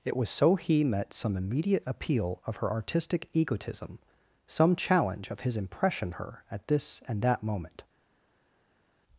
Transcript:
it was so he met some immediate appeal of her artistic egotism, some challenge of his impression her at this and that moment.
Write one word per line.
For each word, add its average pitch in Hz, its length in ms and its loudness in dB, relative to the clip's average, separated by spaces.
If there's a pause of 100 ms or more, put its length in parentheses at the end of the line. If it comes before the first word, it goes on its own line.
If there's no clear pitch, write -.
it - 120 -4
was 123 140 0
so 165 260 4
he 156 280 2
met 101 300 0
some 101 240 0
immediate 139 480 0
appeal 110 600 -2
of 110 120 -4
her 101 140 -2
artistic 160 640 -2
egotism, 113 680 -2 (480)
some 170 280 6
challenge 101 540 0
of 107 120 -8
his 117 160 0
impression 95 560 -2
her - 360 -10
at 104 180 -8
this - 400 0
and 104 140 -2
that 123 220 2
moment. 104 400 -4 (1400)